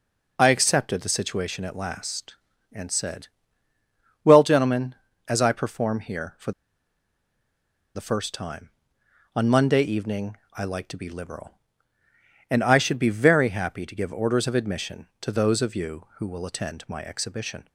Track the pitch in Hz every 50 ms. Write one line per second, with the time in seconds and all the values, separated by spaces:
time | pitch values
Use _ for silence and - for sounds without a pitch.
0 | _ _ _ _ _ _ _ - 131 131 131 123 - - - 143 - - 101 90
1 | - - - - 98 - - 98 90 87 - - 95 92 90 95 95 90 - -
2 | - - - - _ - - _ _ _ _ _ _ _ - 110 90 90 - -
3 | - 87 87 92 - _ _ _ _ _ _ _ _ _ _ _ _ _ _ _
4 | _ _ _ _ _ 156 151 151 147 - 156 139 131 127 123 123 127 127 127 _
5 | _ _ _ _ _ - 120 117 127 113 117 - - 113 - - 120 110 110 110
6 | - - 98 85 80 82 _ _ - - 98 _ _ _ _ _ _ _ _ _
7 | _ _ _ _ _ _ _ _ _ _ _ _ _ _ _ _ _ _ _ 98
8 | - - 117 107 - - - - 101 85 76 82 90 - _ _ _ _ _ _
9 | _ _ _ _ _ _ _ 117 113 117 123 131 135 139 139 135 143 127 107 107
10 | 98 107 104 101 101 101 104 _ _ _ _ - 101 95 92 92 90 _ - 90
11 | 92 87 85 87 90 - 85 - - - _ _ _ _ _ _ _ _ _ _
12 | _ _ _ _ _ _ _ _ _ _ 131 120 104 120 131 139 - - 151 123
13 | 127 117 104 104 123 156 170 156 131 117 92 104 92 85 - 98 87 - - 98
14 | 98 90 78 98 110 117 120 123 117 127 117 127 113 104 92 - - - - 87
15 | - _ _ _ - - 104 113 107 107 113 110 127 110 - 101 85 80 78 78
16 | - _ _ - 113 95 90 87 90 90 - - 101 80 80 82 - - 87 78
17 | - - - - - - 90 113 110 - - 85 - _